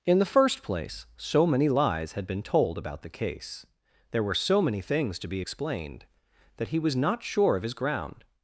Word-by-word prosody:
In 180 +1 +5
the 200 - +5
first 270 +3 +4
place 80 - -6
so 150 - +3
many 150 -2 +3
lies 125 - +1
had 100 - -6
been 95 +2 -5
told - - +1
about - - -9
the - - -12
Case, - - -7 0.4
there 115 -1 0
were 100 -1 -1
so 190 - +3
many 120 - 0
things 130 - -2
to - - -8
be 95 0 -5
explained, 95 - -6 0.5
that 115 - -5
he 160 - 0
was 160 -3 0
not 155 - +1
sure 205 - +3
of - - -8
his 115 +1 -4
ground. 135 +4 -4
130 Hz, 205 wpm, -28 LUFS, 95-160 Hz, 0.5 s, In